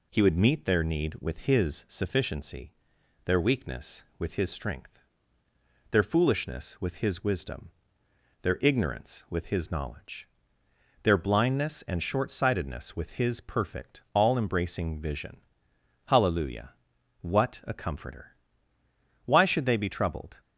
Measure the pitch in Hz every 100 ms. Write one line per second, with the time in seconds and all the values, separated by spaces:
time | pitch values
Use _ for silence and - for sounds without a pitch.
0 | _ - 98 82 113 156 - 90 80 78
1 | 78 - 76 - - 131 82 73 - -
2 | 92 131 127 76 - 67 - _ _ _
3 | _ _ - 90 90 131 78 64 - -
4 | _ _ 82 - 92 - 110 67 - _
5 | _ _ _ _ _ _ _ _ _ 107
6 | 101 165 170 104 - 62 - - 90 -
7 | 110 87 104 92 - - - _ _ _
8 | _ _ _ _ 92 92 143 131 80 57
9 | - - _ 82 - 98 80 78 64 60
10 | - - - _ _ _ _ _ _ _
11 | 113 98 98 104 123 135 151 - - 90
12 | - 135 135 - 131 101 67 60 - -
13 | 82 - 123 117 - 123 101 - - -
14 | _ 101 110 127 104 92 87 - 82 78
15 | 78 71 - - _ _ _ _ _ _
16 | - 131 95 85 71 58 58 _ _ _
17 | _ _ 85 101 123 - - - - -
18 | - - - _ _ _ _ _ _ _
19 | _ _ - 151 185 - 127 113 101 -
20 | 95 73 - - _